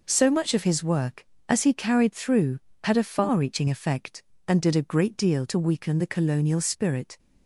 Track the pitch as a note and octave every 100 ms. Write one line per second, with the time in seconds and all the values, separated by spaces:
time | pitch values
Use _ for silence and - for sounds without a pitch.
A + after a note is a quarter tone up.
0 | - - C4 D4+ D#4 A3 F3+ D#3+ E3 E3
1 | B2+ - _ - - B3 C#4+ - G#3+ A#3+
2 | A#3 - - B3+ C#3+ C3 - - - A3+
3 | A3 - D4+ G#3+ C#3 - C#3+ C3+ - C3
4 | - - _ - - F3+ E3+ D#3 D3 D#3
5 | G#3 - F#3+ C#3+ B2+ F3+ E3 D#3+ - D#3
6 | F3 - D#3+ D3 D3+ D#3+ - - G3 C3
7 | - - _ _